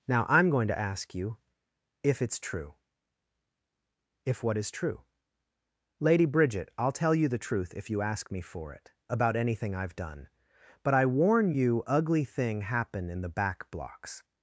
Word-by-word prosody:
Now, 120 Hz, -3 st, +3 dB
I'm 180 Hz, +2 st, +7 dB
going 130 Hz, -8 st, +2 dB
to 105 Hz, -, -1 dB
ask 100 Hz, -2 st, -5 dB
you 100 Hz, +5 st, -6 dB, 0.7 s
if 140 Hz, -2 st, +2 dB
it's 120 Hz, -4 st, -2 dB
true.' 75 Hz, +1 st, -8 dB, 1.5 s
'If 130 Hz, -4 st, -2 dB
what 110 Hz, -2 st, 0 dB
is 105 Hz, -1 st, -3 dB
true? -, -, -5 dB, 1.0 s
Lady 165 Hz, +2 st, +6 dB
Bridget, 145 Hz, -, +2 dB
I'll 125 Hz, +4 st, +1 dB
tell 160 Hz, +3 st, +2 dB
you 155 Hz, -2 st, +3 dB
the 120 Hz, -2 st, -2 dB
truth 95 Hz, -5 st, -4 dB
if 100 Hz, +3 st, -10 dB
you 105 Hz, -1 st, -1 dB
ask 105 Hz, 0 st, -4 dB
me 95 Hz, -2 st, -6 dB
for 80 Hz, -4 st, -11 dB
it, -, -, -23 dB, 0.2 s
about 115 Hz, -1 st, +1 dB
anything 115 Hz, -4 st, -2 dB
I've 95 Hz, -2 st, -6 dB
done. 75 Hz, -6 st, -11 dB, 0.5 s
But 140 Hz, -1 st, +3 dB
I 130 Hz, 0 st, +6 dB
warn 175 Hz, -, +4 dB
you 120 Hz, -3 st, +2 dB
ugly 155 Hz, +2 st, +2 dB
thing 115 Hz, -5 st, -3 dB
happen 105 Hz, -5 st, -3 dB
in 90 Hz, +1 st, -7 dB
the 90 Hz, -, -6 dB
Back 95 Hz, +1 st, -4 dB
Blocks.' -, -, -12 dB
115 Hz, 170 wpm, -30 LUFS, 100-135 Hz, 1.5 s, I'm